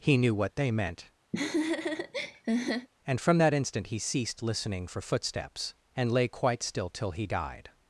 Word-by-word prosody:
He 150 -4 +7
knew 125 -2 +5
what 100 -2 0
they 140 -4 +2
meant, 100 -7 -2 2.0
and 130 -4 +1
from 170 +5 +6
that 155 -2 +7
instant 120 -7 0
he 115 - -4
ceased 120 +1 -1
listening 105 -5 -2
for 90 - -7
footsteps, - - -3 0.2
and 125 -3 +1
lay 125 0 +5
quite 120 -2 +1
still - - -2
till - - -4
he - - -4
died. - - -4
120 Hz, 160 wpm, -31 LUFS, 110-135 Hz, 2.0 s, He